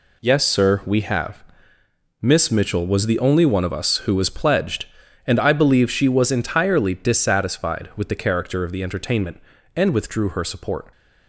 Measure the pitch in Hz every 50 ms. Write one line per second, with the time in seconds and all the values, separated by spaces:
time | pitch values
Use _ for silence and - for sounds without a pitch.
0 | _ _ _ _ - 117 131 147 - - - - 98 98 98 98 - 95 101 107
1 | 101 - 104 82 76 95 98 - - - - - _ _ _ _ _ _ _ _
2 | _ _ _ _ - 117 147 165 - - 117 104 98 - - 87 87 90 101 98
3 | 104 113 113 - 123 135 147 165 175 147 104 92 90 85 73 73 - - - -
4 | - - 101 95 95 - - - - 151 139 92 78 87 - - - - _ -
5 | - _ _ _ _ - 123 117 107 143 147 147 156 139 131 127 123 113 - -
6 | 143 131 127 131 127 - 139 120 117 - - 165 175 196 190 151 107 95 92 -
7 | - 120 113 - - 117 98 98 98 90 - - - 82 80 - - - - -
8 | 104 - 104 - - 107 92 87 87 - - 92 90 85 92 92 95 92 101 92
9 | - - 123 107 98 87 80 - - _ _ _ _ _ _ 165 190 202 139 110
10 | - - - 113 104 98 - 95 85 - - 95 - - 92 73 - - _ _
11 | _ _ _ _ _